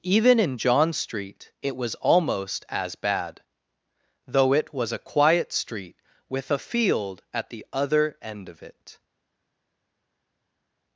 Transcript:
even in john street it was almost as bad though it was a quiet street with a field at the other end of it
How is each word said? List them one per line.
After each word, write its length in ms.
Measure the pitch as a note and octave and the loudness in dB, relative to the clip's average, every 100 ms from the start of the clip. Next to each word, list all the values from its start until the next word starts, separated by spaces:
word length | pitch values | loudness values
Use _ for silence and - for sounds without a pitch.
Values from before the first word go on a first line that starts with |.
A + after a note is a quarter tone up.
even 360 | F3+ G#3 A#3 A#3+ | 2 4 6 4
in 180 | E3 B2+ | 2 2
john 360 | B2 B2+ D#3+ | 2 4 4
street 580 | D#3+ - A2 G2 - - _ | 0 -6 -6 -8 -12 -20 _
it 160 | C#3 C3 | -6 -4
was 160 | A#2+ | -6
almost 680 | - C3 F3 D3+ G#2 G2 - - | -2 2 4 4 -2 -4 -8 -6
as 260 | G2+ F#2 | -6 -6
bad 460 | - G2+ G2 E2+ D#2+ _ _ _ _ _ _ _ _ | -4 -2 -2 -4 -12 _ _ _ _ _ _ _ _
though 260 | - C3+ C3 | -2 2 4
it 220 | C#3+ D3+ | 2 0
was 180 | C#3 A2+ | -6 -4
a 60 | A2 | -6
quiet 560 | - D3 D3 F3 D#3+ | -4 2 4 2 -2
street 420 | - - A2 F#2 _ _ _ _ | -6 -6 -8 -10 _ _ _ _
with 220 | C3 - | -8 -4
a 80 | C#3 | -4
field 640 | - A#3 A3 B2 G2+ F#2 _ | -2 0 2 0 -2 -8 _
at 160 | A#2+ - | -8 -8
the 120 | A2 - | -14 -8
other 460 | C3+ C#3+ D3+ D3+ - | -4 0 2 0 -4
end 300 | A2 G#2 F#2+ | -12 -10 -12
of 140 | E2 | -14
it 340 | F2 _ - - _ _ _ _ _ _ _ _ _ _ _ _ _ _ _ _ _ _ _ | -18 _ -20 -20 _ _ _ _ _ _ _ _ _ _ _ _ _ _ _ _ _ _ _